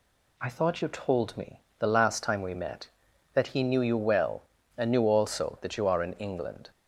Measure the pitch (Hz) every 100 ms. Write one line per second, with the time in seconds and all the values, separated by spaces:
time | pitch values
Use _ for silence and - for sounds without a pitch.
0 | _ _ _ _ 127 - 165 165 151 -
1 | - 127 104 - 98 - _ _ 110 113
2 | 110 - - 104 92 92 82 - - _
3 | _ _ _ 131 127 139 127 127 120 117
4 | 107 98 65 52 _ _ _ - 117 123
5 | 110 107 107 - 73 - - - 101 87
6 | 87 - 101 90 64 50 - _